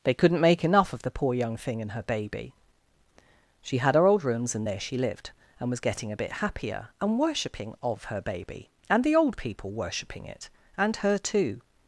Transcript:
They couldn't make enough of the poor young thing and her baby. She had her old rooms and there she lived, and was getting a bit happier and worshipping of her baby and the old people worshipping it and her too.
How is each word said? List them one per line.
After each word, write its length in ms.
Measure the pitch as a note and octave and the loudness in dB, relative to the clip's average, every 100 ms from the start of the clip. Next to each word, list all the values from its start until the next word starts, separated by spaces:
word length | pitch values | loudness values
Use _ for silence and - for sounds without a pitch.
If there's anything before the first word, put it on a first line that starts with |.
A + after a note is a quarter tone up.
They 100 | - | 0
couldn't 280 | B2+ E3+ E3+ | 4 4 6
make 220 | E3 E3+ | 4 6
enough 300 | E3 G3+ F#3 | 6 4 4
of 100 | B2 | -4
the 80 | B2+ | -8
poor 220 | - C3+ | -2 0
young 240 | B2 A#2 A2+ | 0 -2 -2
thing 240 | - A2+ | -6 -6
and 100 | G#2+ | -6
her 120 | A#2 | -6
baby. 520 | - A2 G#2+ G#2+ A#2+ _ _ _ _ _ _ _ _ _ _ _ | -4 -4 -4 -8 -10 _ _ _ _ _ _ _ _ _ _ _
She 160 | - C3 | -4 2
had 180 | C3+ | 4
her 100 | D3 | 6
old 180 | F#3 G#3 | 6 4
rooms 320 | C#3 A#2 A#2+ | 2 0 -2
and 120 | A2 G#2+ | -2 -2
there 140 | G2+ | -4
she 160 | - B2+ | -4 -2
lived, 340 | B2 - - - _ _ | -2 -4 -14 -18 _ _
and 100 | B2 | -4
was 100 | B2 | -2
getting 320 | A#2+ - A2 | -2 -2 -6
a 40 | |
bit 180 | G#2 G#2+ | -6 -6
happier 580 | - G#3 - A2+ G2 G#2 _ | -2 -4 -4 -6 -6 -10 _
and 180 | G3+ A3+ | -2 2
worshipping 560 | D#4+ D4 - - G#2+ - | 0 0 -6 -8 -10 -6
of 220 | B2 G2+ | -4 -4
her 160 | - G#2 | -6 -6
baby 480 | G2+ F#2 F#2 - - _ - | -4 -8 -8 -12 -14 _ 0
and 160 | A3 | 2
the 120 | C#4 D#4 | 4 4
old 200 | D4+ - | 4 0
people 360 | A#2+ G2 F#2+ | -8 -6 -8
worshipping 520 | A2 G2+ - - - | -4 -4 -6 -10 -12
it 260 | G2 - - _ _ - | -12 -14 -16 _ _ -2
and 200 | G#3 A3 | -2 2
her 220 | G3+ G3+ | 2 2
too. 420 | - G#3 D3 A2 _ _ | 2 2 0 -2 _ _